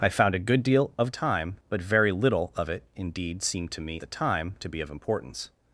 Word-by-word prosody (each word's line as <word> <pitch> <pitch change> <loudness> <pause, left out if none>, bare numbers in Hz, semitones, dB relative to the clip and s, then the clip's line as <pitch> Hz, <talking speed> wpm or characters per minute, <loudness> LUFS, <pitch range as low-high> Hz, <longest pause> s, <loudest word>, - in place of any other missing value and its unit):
I - - +7
found 100 - +4
a 95 - +1
good 125 +7 +3
deal 135 +2 +4
of 120 +1 +1
time, 90 -7 -1
but - - -1
very 105 +3 +5
little 100 +9 +2
of - - -1
it, - - -5
indeed, 90 0 -6
seemed 85 -3 -1
to - - -6
me 80 +1 -7
the 75 - -13
time 85 +7 -1
to 95 - -7
be 80 -1 -7
of 75 -2 -5
importance. 75 0 -5
95 Hz, 230 wpm, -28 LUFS, 80-110 Hz, -, I